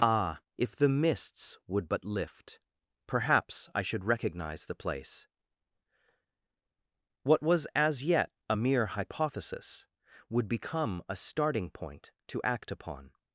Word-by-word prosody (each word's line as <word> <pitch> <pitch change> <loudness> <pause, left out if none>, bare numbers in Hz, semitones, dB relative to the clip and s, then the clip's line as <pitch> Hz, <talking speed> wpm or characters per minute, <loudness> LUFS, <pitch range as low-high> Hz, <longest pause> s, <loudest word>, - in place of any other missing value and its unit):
Ah, 110 -9 +4 0.2
if 125 - -1
the 145 0 +5
mists 150 +3 +2
would 100 -2 -1
but - - -1
lift! 105 +1 -6 0.5
Perhaps - - +3
I - - +1
should 95 - -3
recognize 85 -9 -1
the - - -7
place. 65 -1 -3 2.0
What 155 +3 +6
was 170 0 +5
as 150 -3 +4
yet 170 +1 +3 0.2
a 110 - +3
mere 120 +1 +3
hypothesis, 145 +9 -2 0.4
would 115 -2 +1
become 115 - -2
a 95 - -4
starting 125 - +1
point - - -13 0.2
to - - -4
act - - -1
upon. 70 -1 -10
115 Hz, 125 wpm, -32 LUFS, 95-150 Hz, 2.0 s, What